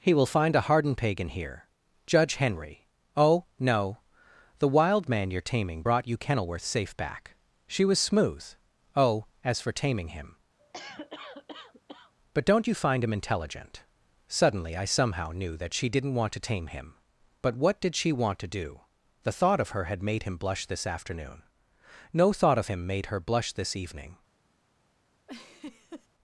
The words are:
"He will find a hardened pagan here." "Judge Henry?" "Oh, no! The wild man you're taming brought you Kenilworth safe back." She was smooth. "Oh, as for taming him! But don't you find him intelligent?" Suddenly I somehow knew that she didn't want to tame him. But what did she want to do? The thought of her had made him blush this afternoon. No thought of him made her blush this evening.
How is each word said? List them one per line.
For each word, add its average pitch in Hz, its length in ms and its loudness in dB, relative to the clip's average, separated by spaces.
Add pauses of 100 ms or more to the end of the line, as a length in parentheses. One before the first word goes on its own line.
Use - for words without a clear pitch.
"He 175 140 4
will 139 100 8
find 156 300 2
a 123 120 4
hardened 147 300 4
pagan 98 320 -2
here." 71 380 -8 (400)
"Judge 160 280 4
Henry?" 80 520 -4 (280)
"Oh, 156 300 6 (140)
no! 110 400 2 (580)
The 147 100 4
wild 165 400 4
man 104 220 0
you're 92 180 -4
taming 90 360 -2
brought 117 260 0
you 117 100 -2
Kenilworth 90 460 -2
safe - 320 -4
back." - 400 -10 (320)
She - 160 0
was 190 160 4
smooth. 131 460 0 (500)
"Oh, 113 300 4 (180)
as 123 160 0
for - 140 -4
taming 110 360 -2
him! 80 280 -14 (2000)
But 143 120 0
don't 214 220 4
you 208 80 0
find 131 260 2
him 110 100 2
intelligent?" - 680 -4 (460)
Suddenly 87 480 0
I 95 80 -4
somehow 95 480 -2
knew 87 240 -6
that 85 180 -8
she - 140 -2
didn't 131 260 -2
want 113 200 0
to - 60 -10
tame 85 280 -4
him. 71 300 -14 (440)
But 123 140 0
what 156 240 0
did 175 160 -2
she 165 160 0
want 117 280 0
to 95 80 -8
do? 85 340 -8 (420)
The 110 80 0
thought 180 280 2
of 113 100 -2
her 98 140 -4
had 90 200 -4
made 107 180 -2
him 92 140 -6
blush 92 300 -4
this - 200 -6
afternoon. 82 560 -8 (680)
No 180 200 4
thought 147 260 4
of 104 100 -2
him 90 200 -4
made 95 200 -2
her 98 160 -4
blush 113 320 -2
this - 240 -6
evening. 82 400 -10 (2000)